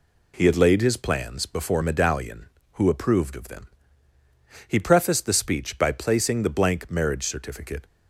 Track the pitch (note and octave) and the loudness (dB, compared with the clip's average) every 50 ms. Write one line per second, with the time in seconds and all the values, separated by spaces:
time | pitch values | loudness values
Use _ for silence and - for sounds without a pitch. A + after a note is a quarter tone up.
0 | _ _ _ _ _ _ - - F2+ F2 E2 F2 F2 F2 F#2 G2+ A2+ B2 A#2 - | _ _ _ _ _ _ -2 4 4 4 6 6 6 6 6 4 4 0 0 -2
1 | - - E2 C2+ A#1+ A#1 B1 C#2 - - - E2 - - F#2 D#2+ D#2+ E2 D2+ F2 | -4 -4 -4 -4 -4 -8 -10 -10 -10 -8 -8 -8 -4 -2 -2 0 0 0 0 2
2 | F2 E2 D#2 C#2 B1+ A1+ A1 A1+ A#1+ - _ _ _ _ _ - G#2 F2+ D#2 - | 2 2 2 -2 -4 -10 -14 -16 -20 -20 _ _ _ _ _ 2 2 2 2 0
3 | - B2+ A#2 F#2+ D#2 C2+ C#2 B1 - - - - - - _ _ _ _ _ _ | 0 2 2 2 2 -2 -6 -14 -14 -14 -18 -18 -18 -20 _ _ _ _ _ _
4 | _ _ _ _ _ _ _ _ _ _ - - - _ - A2 - - E3+ F3 | _ _ _ _ _ _ _ _ _ _ -20 -20 -8 _ -2 -2 4 4 4 4
5 | - - E3 - - - G2 - - - F#2 C#2+ C2 - - - - D2+ D2+ - | 4 2 -2 -2 0 0 0 0 0 0 -4 -4 -4 -8 -2 0 0 0 0 -2
6 | - - A2+ A#2 - - A#2 A#2 G#2+ F#2 D2+ G2 G2 F#2 F2+ E2+ - - F2 E2+ | -2 0 0 0 0 0 -2 0 -2 -2 0 2 0 2 0 -2 -6 -6 -4 -2
7 | E2 D2+ C#2 C2 - - - D2 - - - - D2+ - D2 D2 - _ _ _ | -2 -2 -2 -4 -6 -8 -8 -10 -12 -12 -14 -14 -12 -12 -12 -12 -12 _ _ _
8 | _ | _